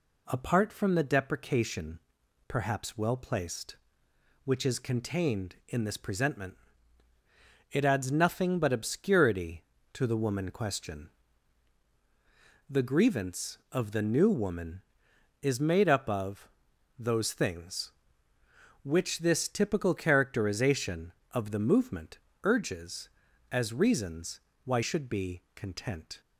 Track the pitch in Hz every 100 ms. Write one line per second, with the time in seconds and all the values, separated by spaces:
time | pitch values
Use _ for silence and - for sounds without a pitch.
0 | _ _ - 127 - 175 214 - 196 175
1 | 135 139 - 151 - 127 113 - 78 85
2 | _ _ _ _ _ 120 113 104 - -
3 | 110 127 - 110 87 - - - _ _
4 | _ _ _ _ - 131 135 117 - 123
5 | 123 175 165 101 92 - _ 123 107 -
6 | - 95 143 104 95 - _ _ _ _
7 | _ _ _ _ - _ _ 143 139 135
8 | 127 147 170 - 185 180 147 123 - -
9 | - 190 135 95 85 82 _ _ _ -
10 | 123 113 110 101 95 - 110 - - 76
11 | 76 _ _ _ _ _ _ _ _ _
12 | _ _ _ _ _ _ _ 139 123 143
13 | 240 147 92 - - - _ 131 107 107
14 | 107 123 214 165 95 87 85 92 _ _
15 | _ _ _ _ 139 123 151 180 185 135
16 | - 101 95 101 - _ _ _ _ -
17 | 113 113 107 - 131 85 90 - - _
18 | _ _ _ _ _ _ - _ 139 160
19 | - - 165 160 - - 202 208 190 156
20 | 160 139 131 120 104 104 131 139 - 85
21 | 85 _ _ 123 104 107 110 226 240 82
22 | 78 - _ _ 185 247 - 85 85 -
23 | - _ _ _ _ 127 110 117 226 180
24 | 92 82 82 - _ _ - 123 117 165
25 | 127 104 92 90 _ - 101 90 - 82
26 | - - _